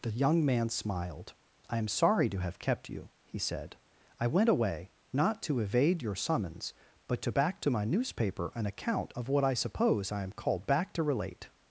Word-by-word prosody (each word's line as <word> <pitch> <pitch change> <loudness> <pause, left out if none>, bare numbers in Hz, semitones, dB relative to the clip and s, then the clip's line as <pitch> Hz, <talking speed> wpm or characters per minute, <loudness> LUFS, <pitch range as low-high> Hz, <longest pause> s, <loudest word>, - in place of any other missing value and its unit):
The 115 - -2
young 140 +8 +3
man 120 -5 +2
smiled. 90 -7 -4 0.4
"I 115 - -1
am 110 -1 -1
sorry 105 - +4
to 95 - -4
have 90 -1 -4
kept - - -2
you," - - -9
he - - -9
said. - - -3 0.4
"I 120 - +2
went 200 - +4
away, 100 - +1 0.2
not 210 +11 +2
to 145 -5 0
evade 125 - +3
your 105 -5 -3
summons, 100 - -2 0.3
but - - -2
to - - -1
back 145 +7 +2
to 145 - +3
my 105 -4 0
newspaper 115 - -1
an 115 -3 -2
account 190 - -3
of 125 +1 -6
what 140 0 +3
I 135 -1 +3
suppose 105 -3 +1
I 100 -1 -3
am 95 0 -7
called 95 -2 -2
back 145 +7 +2
to 165 - +1
relate." 145 -4 -3
120 Hz, 200 wpm, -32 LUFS, 100-145 Hz, 0.4 s, sorry